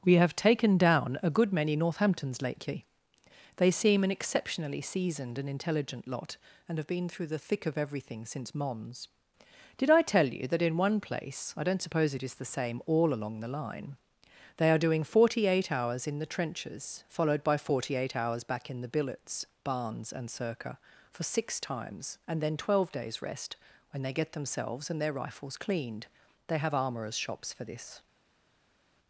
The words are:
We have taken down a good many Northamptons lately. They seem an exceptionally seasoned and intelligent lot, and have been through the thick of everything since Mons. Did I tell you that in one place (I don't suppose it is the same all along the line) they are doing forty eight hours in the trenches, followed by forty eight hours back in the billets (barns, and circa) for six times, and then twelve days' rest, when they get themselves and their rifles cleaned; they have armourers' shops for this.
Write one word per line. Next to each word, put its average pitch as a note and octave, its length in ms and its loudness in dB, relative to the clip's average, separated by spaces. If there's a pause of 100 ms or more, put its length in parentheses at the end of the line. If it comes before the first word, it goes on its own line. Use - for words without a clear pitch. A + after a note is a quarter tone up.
We F3+ 120 8
have F3 200 6
taken G#3+ 440 6
down D3 420 6
a F3 80 2
good G3+ 240 4
many D3+ 240 2
Northamptons E3 640 0
lately. C#3 440 -6 (720)
They F3+ 120 6
seem G3 340 4
an F#3 60 2
exceptionally - 720 -2
seasoned C#3+ 560 -4
and C#3 100 -6
intelligent C#3 600 -4
lot, B2+ 300 -8 (300)
and E3 120 -4
have D3+ 80 -6
been F3+ 200 -2
through E3+ 200 -6
the D3+ 100 -4
thick - 300 -2
of D#3 100 -2
everything C#3+ 480 -4
since B2+ 300 -8
Mons. B2 540 -6 (680)
Did C#4 140 4
I E4 100 10
tell F#3+ 260 4
you B2+ 200 -4
that D#3+ 140 0
in E3 140 2
one G3 260 2
place - 540 -8
(I D3 80 -4
don't F3+ 200 0
suppose D#3 320 2
it C3+ 100 -4
is B2+ 120 -8
the C3 100 -10
same A#2+ 400 -4
all D#3+ 260 4
along A2 280 -4
the A#2+ 140 -6
line) C#3 440 -8 (580)
they D#3+ 140 6
are D#3+ 80 8
doing D#3+ 260 4
forty A3+ 420 6
eight F#3 240 2
hours B2 380 -2
in D3 100 -4
the D#3 80 -4
trenches, - 800 -6
followed D3+ 380 0
by D3 140 4
forty C3+ 360 0
eight C3 220 -2
hours A#2 260 -2
back - 280 -6
in B2+ 100 -6
the B2 80 -8
billets - 560 -4 (200)
(barns, A#2 500 -4
and A#2+ 160 -8
circa) B2 480 -8 (340)
for - 120 -8
six - 360 -4
times, - 680 -10
and E3 160 -4
then D3+ 140 -2
twelve G3 340 0
days' A#2 300 -8
rest, - 360 -10 (340)
when C3+ 120 -6
they C3 120 -4
get D#3 180 -2
themselves C3+ 580 -6
and D#3 120 -2
their D3+ 100 0
rifles C3+ 460 -8
cleaned; B2 500 -4 (400)
they D#3+ 120 -2
have D3+ 140 -2
armourers' A#2+ 440 -2
shops - 360 -8
for B2 120 -12
this. - 360 -14 (1080)